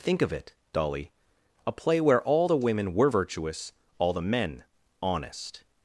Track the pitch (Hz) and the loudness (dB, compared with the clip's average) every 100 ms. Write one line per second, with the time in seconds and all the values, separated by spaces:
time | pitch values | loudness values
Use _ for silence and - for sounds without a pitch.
0 | - 180 107 76 - _ _ 82 78 71 | 0 0 0 -2 -10 _ _ -2 -2 -4
1 | 71 _ _ _ _ _ - - - 165 | -10 _ _ _ _ _ -10 -4 0 2
2 | 151 123 - 156 175 156 120 107 101 87 | 4 4 4 0 2 2 2 0 0 2
3 | 143 110 90 - 80 80 - _ _ _ | 4 2 0 -4 -6 -8 -14 _ _ _
4 | 87 87 90 120 92 67 - _ _ _ | 0 0 -2 -2 -2 -8 -18 _ _ _
5 | - 85 67 - - - _ _ | -4 -4 -6 -12 -14 -16 _ _